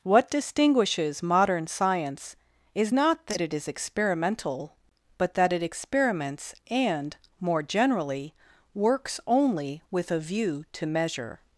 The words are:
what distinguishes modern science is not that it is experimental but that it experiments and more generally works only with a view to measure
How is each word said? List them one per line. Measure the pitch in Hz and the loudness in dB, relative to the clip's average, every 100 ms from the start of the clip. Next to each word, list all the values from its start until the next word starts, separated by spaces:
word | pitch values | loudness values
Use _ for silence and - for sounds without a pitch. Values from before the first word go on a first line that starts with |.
what | 185 214 254 | 6 4 6
distinguishes | 285 - - 294 262 196 - 151 143 | -2 -2 2 4 4 2 0 -2 -2
modern | 175 175 196 175 160 | 2 4 4 0 -4
science | - 190 185 143 139 - - _ _ _ | -2 0 0 -4 -8 -16 -20 _ _ _
is | 190 214 | -2 0
not | 254 311 320 - | 2 2 0 -4
that | 196 | -4
it | 160 | -2
is | 151 - | -2 -6
experimental | - - - 208 170 170 220 160 131 151 _ _ _ _ - | -8 -6 -2 0 0 0 -2 -4 -6 -10 _ _ _ _ -4
but | 180 | -2
that | - 180 | 2 2
it | 175 | 2
experiments | 170 - - 277 269 180 143 143 - - _ | -4 -8 -4 0 2 0 -4 -8 -14 -18 _
and | 247 247 156 147 - _ _ | -2 0 0 -4 -12 _ _
more | 175 165 | 0 0
generally | 147 196 262 226 143 139 147 _ _ _ _ | 0 2 2 2 -2 -6 -8 _ _ _ _
works | 202 208 262 - - - | 0 0 0 -4 -10 0
only | 254 285 175 143 147 _ | 2 4 0 -4 -10 _
with | 185 175 | -4 -2
a | 165 | -4
view | 156 202 214 147 156 | -2 -2 -2 -4 -8
to | - 160 | -8 -2
measure | 160 165 - 113 - _ | 0 -2 -4 -10 -12 _